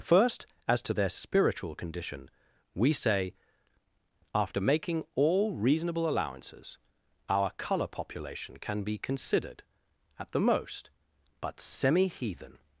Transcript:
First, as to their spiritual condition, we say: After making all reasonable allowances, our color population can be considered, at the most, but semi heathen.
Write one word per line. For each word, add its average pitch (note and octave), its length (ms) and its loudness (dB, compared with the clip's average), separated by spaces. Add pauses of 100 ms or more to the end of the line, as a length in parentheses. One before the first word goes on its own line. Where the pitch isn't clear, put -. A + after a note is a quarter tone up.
First, G#3 460 4 (200)
as A#2+ 160 2
to A2 100 -2
their F#2+ 160 2
spiritual G#2 640 0
condition, D#2+ 540 -8 (440)
we B2 200 4
say: G2 400 0 (1000)
After G#2 260 0
making D#3+ 440 0 (120)
all F#3 380 2
reasonable D#3+ 560 2
allowances, D2+ 680 -4 (520)
our G2 280 2
color E3 300 -2
population - 720 -8
can G#2 260 -4
be G#2+ 140 -2
considered, C3 680 -2 (560)
at - 120 -10
the - 80 0
most, F3+ 500 0 (500)
but - 220 -6
semi E3+ 460 4
heathen. E2+ 500 -6 (240)